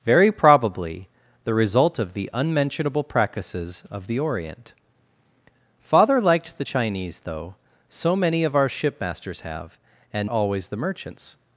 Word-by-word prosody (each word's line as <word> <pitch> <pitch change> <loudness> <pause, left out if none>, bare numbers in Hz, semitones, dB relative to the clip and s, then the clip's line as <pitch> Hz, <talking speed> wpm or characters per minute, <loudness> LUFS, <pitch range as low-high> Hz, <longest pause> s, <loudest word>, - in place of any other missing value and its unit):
Very 200 +5 +7
probably 95 - +4 0.4
the 115 - -2
result 120 - +3
of 95 -5 -3
the 100 -1 -6
unmentionable 145 +2 -1
practices 90 -9 -3
of 100 -2 -10
the 115 +2 -2
Orient. 120 - -5 1.1
Father 270 -2 +5
liked 165 -3 +2
the 140 - -5
Chinese 100 - -3
though; 85 +2 -9 0.3
so 170 +2 0
many 165 -3 +1
of 150 -2 -2
our 140 -1 +4
shipmasters 95 - -4
have, - - -11 0.3
and 105 0 -3
always 100 -4 -1
the 105 - -8
merchants.... 185 - -6
120 Hz, 135 wpm, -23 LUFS, 95-160 Hz, 1.1 s, Very